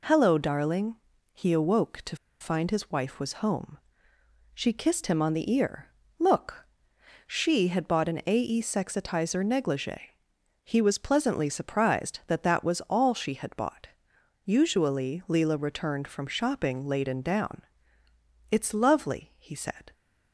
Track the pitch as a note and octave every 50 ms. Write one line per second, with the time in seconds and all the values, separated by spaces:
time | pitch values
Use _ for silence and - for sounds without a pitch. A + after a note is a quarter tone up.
0 | - - D#4 D#4+ B3+ F#3+ D#3+ D3+ D3 D3+ C#3+ C#3+ D3 D3+ E3 F#3+ G#3 A3+ A3+ _
1 | _ _ _ _ _ _ _ - - F3+ E3+ D#3+ D#3 D#3+ G#3+ A3+ D#3+ - - -
2 | - - - - _ _ _ _ - - E3 D#3+ E3 F3 G#3 G3+ - _ - C#3+
3 | B2+ C#3 - - C#3 - - - - G#3+ F3 - - - D3 - _ _ _ _
4 | _ _ _ _ _ _ _ _ _ _ - - - A#3+ A3 - - D#4 F4 -
5 | - - F3 D#3 D#3 D#3+ D#3 D#3+ - - A#3 C#4 G#3 - - - - _ _ _
6 | _ _ _ _ E4 F#4+ D4 - - - - - - _ _ _ _ _ _ _
7 | _ - - - _ - - - - E4 D#4+ A#3 F3+ F3+ F3 F#3+ D#3+ - F3 D#3+
8 | D#3+ E3+ E3 - - - G3+ A#3+ B3 - A3+ A#3 A3 - - G3+ F#3 - - G3+
9 | - - - E3 D#3+ E3 - F3+ G3 G#3 B3 C4+ B3+ F3+ C#3 C#3 - - - -
10 | - - _ _ _ _ _ _ _ _ _ _ _ - - A3+ A3 G3+ G3 -
11 | - - C4+ D4 D4 A#3+ F3 - D#3 D3 - - D#3+ - - G#3 A3+ G#3 C#3 E2+
12 | - - - - _ - E3+ D#3+ - F3 E3+ - - E3 F3 - - - F#3 A3+
13 | C4 C4 A3+ - - D#3 C3+ - - - - - A2 D2+ - - - - _ _
14 | _ _ _ _ _ _ _ _ _ F#3+ G3 B3+ D#4+ E4 - F#3+ D#3+ C#3+ C#3 C3+
15 | C3 C3 C#3+ F3 - - E3 E3 D#3+ D#3 D#3 C#3+ D3 D3 - - - D#3 C#3+ C#3+
16 | C#3 - - - C#3 C3+ - - A#3 B3 C#4+ - - C#3 B2+ C3 C#3 C#3+ C#3 C#3
17 | C3+ C3+ C3 C3 C3 E3 F#3 G#3+ - - - - _ _ _ _ _ _ _ _
18 | _ _ _ _ _ _ _ _ _ - G#3+ G#3+ - - - G#3 A#3 C4 D#4 C#4+
19 | - C#3+ B2+ - - _ _ _ - - D#3 - - - - - - - _ _
20 | _ _ _ _ _ _